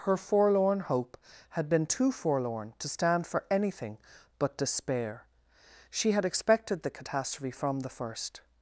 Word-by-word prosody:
Her 190 -1 +4
forlorn 200 0 +4
hope 125 -8 -2 0.3
had 160 -3 -3
been 165 -1 +4
too 260 - +2
forlorn 120 - -2
to - - -4
stand 170 +3 +1
for - - -2
anything 190 - -1 0.4
but 140 0 -1
despair. 125 -5 -2 0.6
She 220 - +2
had 205 -1 +2
expected 205 0 +2
the 140 - -3
catastrophe 135 0 -4
from 135 +1 -2
the 130 0 -6
first. 115 -4 -7
155 Hz, 145 wpm, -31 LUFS, 130-195 Hz, 0.6 s, Her